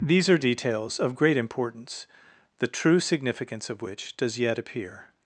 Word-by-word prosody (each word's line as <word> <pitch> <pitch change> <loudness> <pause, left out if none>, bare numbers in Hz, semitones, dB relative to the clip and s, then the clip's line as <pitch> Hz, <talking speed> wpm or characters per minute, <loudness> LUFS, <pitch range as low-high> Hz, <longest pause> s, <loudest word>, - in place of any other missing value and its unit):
These 180 +3 +5
are 180 - +9
details 120 -4 -1
of 125 - 0
great 150 +3 +4
importance 120 -1 -5 0.5
the - - 0
true 165 +2 +4
significance 130 -10 -2
of 115 -4 -9
which 100 +2 -9
does 120 0 -2
yet 115 -1 +1
appear. 120 - -9
125 Hz, 160 wpm, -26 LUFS, 115-155 Hz, 0.5 s, are